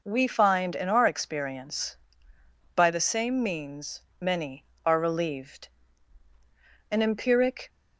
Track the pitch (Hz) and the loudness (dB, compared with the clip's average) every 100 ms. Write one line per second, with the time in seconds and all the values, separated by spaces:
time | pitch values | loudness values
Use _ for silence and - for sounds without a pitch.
0 | 202 233 254 - 202 185 185 170 180 226 | -2 0 0 4 4 4 0 -4 0 2
1 | 226 - - 151 139 131 139 - - - | 2 0 -6 -6 -6 -8 -10 -8 -8 -12
2 | _ _ - - - _ _ - 170 170 | _ _ -20 -20 -20 _ _ 2 4 4
3 | - 226 233 254 226 165 143 143 147 - | -2 -2 -2 0 -2 -4 -8 -12 -12 -14
4 | _ _ 180 180 147 131 _ _ 165 160 | _ _ -2 -2 -4 -10 _ _ 0 2
5 | 165 165 170 139 135 - - _ _ _ | 2 -2 -2 -4 -12 -20 -20 _ _ _
6 | _ - - _ _ _ - - _ 214 | _ -20 -20 _ _ _ -20 -20 _ 0
7 | 220 214 254 247 254 - - _ _ | 2 0 2 4 2 -2 -20 _ _